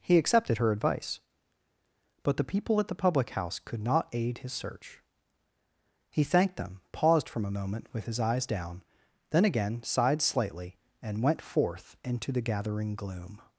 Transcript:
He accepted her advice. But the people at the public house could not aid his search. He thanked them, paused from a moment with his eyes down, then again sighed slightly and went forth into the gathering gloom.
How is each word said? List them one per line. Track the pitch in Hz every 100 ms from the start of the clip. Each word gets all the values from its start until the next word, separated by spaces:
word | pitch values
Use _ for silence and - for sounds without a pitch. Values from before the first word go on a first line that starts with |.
He | - 175
accepted | - 233 - 117
her | 117
advice. | 104 147 - - - _ _ _ _ _ _ _ _ _ _
But | - 135
the |
people | 131 196 - 214
at | 208
the |
public | 180 185 151 120
house | - 87 -
could | - 113
not | 107 139 -
aid | 120 117 120
his | 127
search. | - 95 - - - _ _ _ _ _ _ _ _ _ _ _
He | -
thanked | 147 175 185 -
them, | 95 92 _
paused | - 160 160 -
from | 120
a | 101
moment | 101 98 104 -
with | 110 120
his | 113
eyes | 113 123 -
down, | 98 87 87 _ _ _ _ _
then | 160
again | 208 123 104 117
sighed | - - 123 151
slightly | - 135 104 - 90 _ _ _
and | 113 104
went | 127 160
forth | - 160 113 90 - -
into | 131 120 -
the | 123
gathering | 117 104 104 107 107
gloom. | 101 101 90 87 101 -